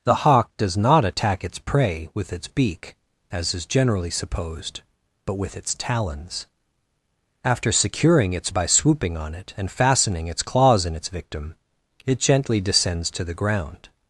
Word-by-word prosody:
The - - +4
hawk - - +4
does 100 -4 -2
not 140 +10 +5
attack 100 -3 -2
its 90 -1 -8
prey 85 - -1
with 100 -4 -7
its 90 - -9
beak, 120 - -3 0.4
as 85 +1 -2
is 90 -3 -7
generally 105 -5 0
supposed, 80 0 -7 0.4
but 105 - -4
with 95 -2 -7
its - - -4
talons. 90 -8 -5 1.0
After - - 0
securing 150 - +3
its 90 - -3
by - - -2
swooping 145 - +4
on 80 0 -9
it 90 +4 -15
and 95 -3 -6
fastening 110 -11 +2
its 85 - -3
claws 125 -8 +4
in 85 - -5
its 80 - -7
victim 75 +2 -11 0.5
it 130 -2 0
gently 135 -6 +2
descends 90 -3 +2
to 95 - -6
the 85 0 -8
ground. 95 -3 -4
95 Hz, 160 wpm, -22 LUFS, 85-120 Hz, 1.0 s, not